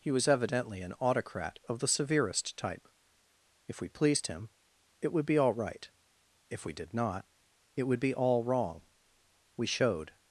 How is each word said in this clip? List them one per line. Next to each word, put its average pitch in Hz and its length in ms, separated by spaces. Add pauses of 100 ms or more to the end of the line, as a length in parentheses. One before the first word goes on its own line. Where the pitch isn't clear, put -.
He 156 100
was 127 160
evidently 120 540
an 90 120
autocrat 117 640 (100)
of 117 80
the 131 100
severest 139 680
type; - 300 (800)
if - 140
we 87 60
pleased 147 380
him, 92 240 (500)
it 151 140
would 147 140
be 151 100
all 131 160
right; 107 380 (580)
if - 160
we 82 80
did 82 180
not, 110 360 (480)
it 139 80
would 127 160
be 135 120
all 123 320
wrong. 113 380 (760)
We 117 100
showed 90 480 (160)